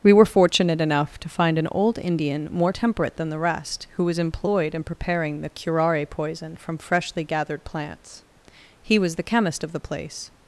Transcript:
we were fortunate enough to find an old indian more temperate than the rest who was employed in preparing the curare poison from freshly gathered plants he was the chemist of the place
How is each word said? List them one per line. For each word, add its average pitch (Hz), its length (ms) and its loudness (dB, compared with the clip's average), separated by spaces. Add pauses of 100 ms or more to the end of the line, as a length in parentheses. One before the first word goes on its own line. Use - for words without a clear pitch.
we 202 100 10
were 208 120 10
fortunate 175 560 4
enough 151 380 0
to 165 100 -12
find 165 300 2
an 160 120 0
old 220 280 0
indian 151 520 -2
more 175 220 2
temperate 202 460 -2
than 160 140 -4
the 156 80 -6
rest 160 580 -4
who 175 80 0
was 170 120 0
employed 170 560 0
in 160 120 -6
preparing 160 560 -4
the 151 80 -8
curare 160 580 0
poison 160 480 -8
from 160 240 -10
freshly 175 460 -2
gathered 151 400 -4
plants - 580 -10 (580)
he 214 160 2
was 175 200 0
the 165 80 -6
chemist 208 400 0
of 160 80 -12
the 151 80 -8
place - 500 -10 (160)